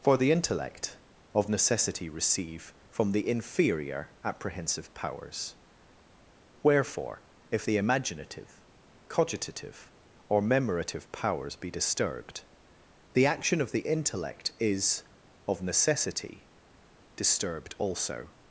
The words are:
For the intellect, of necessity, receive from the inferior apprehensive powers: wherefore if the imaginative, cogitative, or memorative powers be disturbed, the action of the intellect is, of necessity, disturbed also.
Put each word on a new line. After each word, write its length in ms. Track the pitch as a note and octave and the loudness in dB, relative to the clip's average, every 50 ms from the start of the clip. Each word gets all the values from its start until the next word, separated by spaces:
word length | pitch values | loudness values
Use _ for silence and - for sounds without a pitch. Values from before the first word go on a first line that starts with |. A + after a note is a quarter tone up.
For 160 | - C#3 C3+ | 6 6 6
the 140 | C3 C3 C#3 | 6 6 4
intellect, 640 | D#3+ F3 E3+ - G2+ D#2+ C2+ B1+ - - - - - - - - - - - - - | 4 4 2 0 0 -2 -2 -6 -8 -10 -10 -10 -10 -16 -20 -20 -20 -20 -20 0 2
of 160 | G#2+ G2+ - | 2 2 4
necessity, 580 | G#2+ G2 - - A#2+ G#2 - - F2 - F2+ | 2 2 4 2 2 2 2 -2 -2 -6 -8
receive 680 | D#2+ D2+ E2 - - - - F2+ E2 D#2+ D#2+ - - - - - - | -8 -6 -2 0 0 0 0 -2 -6 -8 -12 -14 -16 -20 -20 -20 -8
from 220 | - - A2 G2+ | -2 0 2 2
the 160 | G2 G#2+ - | 2 2 2
inferior 880 | - A#2+ A#2+ - - - - F3 A#2+ F2+ D#2 D2 C#2 C2+ C#2 D2 - - - - | 2 -2 -2 -4 -2 2 4 4 4 4 0 -2 -4 -6 -8 -8 -10 -16 -8 -6
apprehensive 720 | A2 - - - G2+ D2 E2+ E2 D#2+ - - D#2 - - | -6 -6 -4 -8 -6 -6 -4 -4 -4 -4 -6 -8 -12 -10
powers: 640 | - - D2+ B1+ C#2 C#2 C#2+ - - - - - - - - - - - - - - - - - - - - - - - - - - - | -8 -6 -6 -6 -8 -12 -12 -10 -10 -10 -10 -12 -18 -20 -20 -20 -20 -20 -20 -20 -20 -20 -20 -20 -20 -20 -20 -20 -20 -20 -20 -20 4 4
wherefore 640 | D3 C#3+ C#3+ C3 - - - C2+ A#1 G1+ - - - - - - - | 6 6 6 2 0 -4 -8 -8 -8 -10 -12 -18 -20 -20 -20 -6 -4
if 160 | A#2 G#2+ - | -4 -2 0
the 140 | - G#2+ G2+ | 2 2 2
imaginative, 840 | G2+ A2+ B2+ C3+ C3 - F2+ D2+ C2+ - - - - - - - - - - - - - - - - - | 4 2 2 2 0 -4 -8 -8 -10 -12 -12 -14 -14 -16 -20 -20 -20 -20 -20 -20 -20 -20 -20 -20 -18 -2
cogitative, 840 | - - E3 - - - - - - - - F#2+ - - - - - - - - - - - - | 0 2 2 2 0 -6 -8 -8 -10 -12 -12 -12 -14 -16 -20 -20 -20 -20 -20 -20 -20 -20 -2 2
or 140 | G#2 G#2 G2+ | 2 4 4
memorative 680 | A2 B2+ C#3 C3+ A2 F2+ E2+ E2 - - D#2 - - | 4 4 4 4 2 0 0 -2 -4 -6 -10 -10 -12
powers 460 | - - - G#2+ F2+ C#2+ C2 D2 - | -8 -2 -2 -2 -2 -2 -4 -8 -10
be 140 | - - F2+ | -8 -8 -8
disturbed, 760 | F2 F2 - - - - A#2 E2+ C2 A#1+ A#1 - - - - - - - - - - - - - - - - - - | -4 -4 -2 -2 0 0 0 -2 -2 -6 -10 -12 -16 -16 -16 -16 -20 -20 -20 -20 -20 -20 -20 -20 -20 -20 -20 0 4
the 100 | B2+ C3 | 6 6
action 340 | C#3 D#3+ - - - F3+ E3 | 6 4 2 0 0 2 2
of 120 | C#3 G#2+ | 0 0
the 160 | - A2+ - | -2 -2 0
intellect 680 | - D#3+ D#3+ D3 - - F#2+ D#2+ C#2 - - - - - - | 0 0 0 0 -2 -2 -2 -6 -6 -8 -8 -8 -8 -4 0
is, 440 | A2 G#2+ G2 G2 F#2+ - - - - - - - - - - - - | 2 2 2 2 2 0 -2 -2 -6 -16 -20 -20 -20 -20 -20 -8 -2
of 160 | - G2 F2+ F#2 | -2 -2 -2 -2
necessity, 880 | F#2 F2 - - D#3 D3 - - F#2+ E2+ - - - - - - - - - - - - - - - - - - - - | 0 2 2 2 2 2 2 -2 -4 -4 -6 -8 -8 -14 -18 -20 -20 -20 -20 -20 -20 -20 -20 -20 -20 -20 -20 -20 -20 -8
disturbed 600 | - G2+ - - - - F2+ E2 D#2 C#2+ - - - | -2 0 0 2 2 0 -4 -4 -6 -10 -12 -6 -4
also. 500 | G2+ G2 F2+ - - - C#2 A#1+ - - - - - - | -2 -2 -2 -4 -4 -6 -6 -8 -10 -14 -18 -20 -20 -20